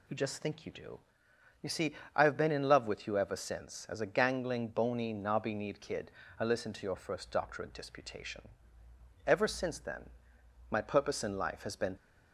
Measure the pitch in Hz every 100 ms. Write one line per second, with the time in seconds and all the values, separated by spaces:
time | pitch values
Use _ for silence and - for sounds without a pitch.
0 | _ 139 135 - 156 151 - - - -
1 | _ _ _ _ - _ 147 - 156 -
2 | - - 151 127 156 143 139 139 113 98
3 | - 101 95 95 - 90 - - - 107
4 | 104 135 127 131 123 123 113 110 120 120
5 | 113 107 101 107 113 107 104 98 - 92
6 | - - - - 113 117 110 104 101 90
7 | - 92 - 98 87 - 90 - - -
8 | - - - - - - - - - -
9 | - - - 165 208 - 175 - - 62
10 | 60 - - - - - - 110 - 147
11 | 139 135 107 98 82 - 110 - 95 92
12 | _ _ _